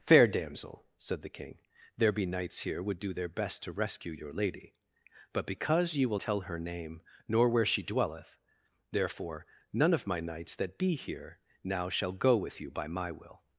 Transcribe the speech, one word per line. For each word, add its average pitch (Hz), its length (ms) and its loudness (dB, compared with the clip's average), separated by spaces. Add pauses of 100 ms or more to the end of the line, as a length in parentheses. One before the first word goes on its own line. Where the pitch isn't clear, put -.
"Fair 143 240 10
damsel," 87 580 -4 (140)
said 82 240 -4
the 80 80 -10
King, - 320 -12 (340)
"there 110 160 4
be 98 140 0
knights 90 360 -2
here 85 200 -4
would 95 180 -2
do 98 140 -4
their 90 160 -4
best 95 320 -4
to 92 100 -8
rescue 92 400 -4
your 73 220 -8
lady, 92 400 -4 (580)
but 95 140 -2
because 160 500 0
ye 135 120 2
will 107 120 0
tell 104 240 -2
her 85 160 -6
name, 82 460 -6 (240)
nor 117 200 4
where 117 180 4
she - 180 -2
dwelleth, 95 560 -4 (500)
therefore 90 560 -2 (260)
none 151 220 4
of 127 140 -2
my 87 120 2
knights 82 360 -4
that 92 240 -4
be 180 160 2
here 73 420 -8 (260)
now 92 240 -2
shall 92 240 -2
go 120 240 4
with 90 240 -4
you 73 120 -8
by 76 160 -4
my 87 240 -4
will." - 320 -14 (140)